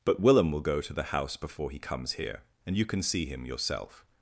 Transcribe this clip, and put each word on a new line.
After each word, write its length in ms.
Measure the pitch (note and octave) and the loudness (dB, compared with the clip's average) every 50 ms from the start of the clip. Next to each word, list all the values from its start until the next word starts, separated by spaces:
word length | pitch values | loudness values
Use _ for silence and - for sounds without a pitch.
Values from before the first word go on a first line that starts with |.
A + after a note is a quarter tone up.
| _ | _
"But 160 | - F#2+ - | 2 2 6
Willem 320 | F#2 B2 C#3 A#2+ F2 D#2+ | 8 8 8 8 6 6
will 100 | D2 D2+ | 2 0
go 200 | - D#2 D2 D2 | 0 0 0 0
to 120 | - - C#2+ | -2 -4 -4
the 100 | D2+ C#2+ | -6 -4
house 320 | - - D2 C#2 C#2 - | -2 -2 -2 -2 -2 -6
before 340 | - - D2+ - - D2+ C2+ | -8 -10 -10 -6 -6 -6 -6
he 80 | C2+ | -6
comes 360 | C#2 - - C#2+ C2 B1+ B1 - | -8 -8 -6 -6 -6 -6 -6 -6
here, 280 | - - G#1+ - - - _ _ _ _ | -6 -6 -8 -8 -10 -16 _ _ _ _
and 100 | - F#2 | -2 0
you 100 | G2+ A2 | 0 0
can 160 | A2 - G2 | 0 -2 -2
see 240 | F#2 - - F2+ E2 | -2 -2 -2 -2 -4
him 200 | C#2 C2+ B1+ B1+ | -4 -6 -8 -8
yourself." 580 | B1+ B1 A#1 - - D2 G1+ G1+ - - - - _ _ _ | -8 -6 -4 -4 -4 -4 -6 -8 -12 -16 -20 -20 _ _ _